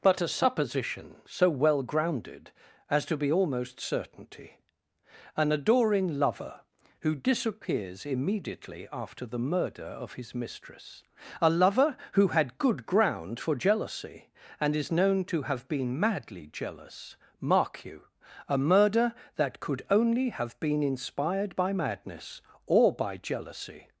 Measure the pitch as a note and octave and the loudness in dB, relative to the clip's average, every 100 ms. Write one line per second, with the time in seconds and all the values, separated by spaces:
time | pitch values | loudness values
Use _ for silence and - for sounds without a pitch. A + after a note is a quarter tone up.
0 | G3 F3+ E3+ - B3+ B3+ C#3 C#3 A#2+ - | 4 2 -2 0 0 2 -2 -2 -4 -8
1 | - - - - F#3 C#3 D3+ C#3+ B2+ D3+ | -12 -18 -18 2 2 4 2 2 0 0
2 | E3 C#3 - C#2+ - _ - _ _ D3 | 0 -2 -6 -16 -20 _ -20 _ _ -2
3 | - D3 C#3+ E3+ F3+ B2+ B2 - - C3 | 0 -2 2 2 2 -2 -4 -8 -4 -4
4 | - - - - - _ _ _ _ _ | -4 -14 -18 -16 -18 _ _ _ _ _
5 | _ - - - D3+ D3+ C#3+ B3+ A3 G3+ | _ -20 -10 -2 0 2 4 4 4 2
6 | F#3 C#3 C#3 - B2+ - _ _ _ _ | 0 0 0 -2 -12 -14 _ _ _ _
7 | D#3 D3 B3 B3 A3+ - - C3+ F#2+ F#2+ | -2 0 0 0 -2 -4 -2 -2 -2 -8
8 | D3 B2+ D3 G#3+ C3+ F2 - E2+ F#2+ C3+ | -4 -2 0 -2 -4 -10 -12 -12 -10 -8
9 | A2 - A#2+ A#2+ B2+ F3+ C3+ - E2 B2 | -8 -8 -6 -4 0 0 -2 -4 -10 -8
10 | B2 - A#2+ B2 A#2+ - - - - - | -10 -10 -8 -6 -8 -10 -18 -20 -20 -20
11 | _ _ - - E3 E3 F#3 G3+ D4 - | _ _ -18 2 2 6 4 4 2 0
12 | - G3 G3 E3 C#3 _ C4+ D3+ - G3 | 0 4 4 4 0 _ 2 2 0 2
13 | F#3+ G2+ E2+ A2+ - C3 F#3 G#3+ C#3 - | 2 0 -6 -6 -2 0 2 0 -2 -8
14 | D#2 - _ _ - - D3 D3+ C#3+ E3 | -12 -14 _ _ -20 -4 0 0 0 2
15 | G3 G3 F#3 E3 B2+ B2+ - C#3+ B2+ C3+ | 4 2 0 -2 -2 -4 -2 -2 -2 0
16 | G#3+ F3 - F#2 D#2 - G#2+ D#2 D2+ - | 0 -2 -6 -12 -12 -8 -8 -8 -16 -16
17 | - - _ _ C3 F#3 C3+ - D2+ D#2 | -18 -20 _ _ 2 2 2 -6 -14 -14
18 | _ _ - - - C#3 C#3+ F#3+ G#3 A3 | _ _ -20 -20 -2 0 6 6 6 4
19 | A#3 - - - C#3 - - C3+ - G#3 | 0 -2 -12 -2 -2 -2 -4 -4 2 4
20 | A#3 A#3 C4 - A#2+ - D#3 D3+ C#3+ C3 | 4 2 -2 -2 -6 -4 -2 0 0 -2
21 | - - D3+ F#3+ G3+ - F#3 G3 C3+ G2+ | -6 -4 -2 -2 -2 -2 -2 0 -2 -2
22 | - E2 - - _ - - G3 A#3 B2 | -8 -10 -12 -16 _ -20 4 6 6 4
23 | G#2 G2 - B2 D#2+ E2 - D#2 - _ | -2 -2 -4 -4 -4 -10 -12 -14 -18 _